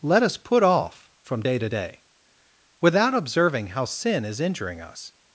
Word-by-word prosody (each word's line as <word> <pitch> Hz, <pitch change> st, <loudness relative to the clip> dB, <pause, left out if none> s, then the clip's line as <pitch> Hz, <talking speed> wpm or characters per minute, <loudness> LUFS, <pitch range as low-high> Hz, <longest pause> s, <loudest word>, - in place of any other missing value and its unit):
Let 180 Hz, +10 st, +4 dB
us 235 Hz, -, +1 dB
put 240 Hz, -3 st, +2 dB
off 180 Hz, -2 st, +1 dB
from 120 Hz, -4 st, -6 dB
day 125 Hz, +1 st, 0 dB
to 110 Hz, -1 st, -4 dB
day, 110 Hz, -, -6 dB, 0.8 s
without 200 Hz, +9 st, +5 dB
observing 155 Hz, -, +1 dB
how 125 Hz, +8 st, -4 dB
sin 205 Hz, -, -2 dB
is 105 Hz, +5 st, -8 dB
injuring 100 Hz, -, -4 dB
us. 85 Hz, -, -15 dB
155 Hz, 170 wpm, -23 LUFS, -, 0.8 s, without